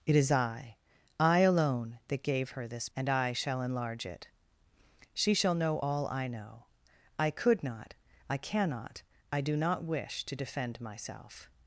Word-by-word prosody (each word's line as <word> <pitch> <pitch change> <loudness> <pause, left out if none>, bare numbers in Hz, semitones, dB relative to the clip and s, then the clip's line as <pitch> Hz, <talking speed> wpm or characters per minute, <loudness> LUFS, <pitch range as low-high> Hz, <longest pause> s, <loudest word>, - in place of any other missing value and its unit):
It 155 - +5
is 145 -1 +6
I, 120 -3 +1 0.4
I 165 +2 +7
alone, 140 -11 +4
that 140 -2 -3
gave 130 -2 0
her 125 -3 -7
this 120 0 -5
and 130 +1 -3
I 130 -2 +2
shall 130 +1 -1
enlarge 120 -3 -4
it. 90 - -11 0.9
She 210 - +4
shall 190 -2 +4
know 160 -2 +1
all 145 0 -1
I 130 -1 -3
know. 115 0 -11 0.5
I 155 0 +4
could 230 +5 +3
not, 115 -6 -7 0.4
I 140 - 0
cannot, 145 - -3 0.3
I 145 0 +1
do 150 +2 0
not 170 +4 +1
wish 160 -3 -3
to 140 - -6
defend 130 -3 -5
myself.' 110 - -10
135 Hz, 165 wpm, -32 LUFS, 120-155 Hz, 0.9 s, I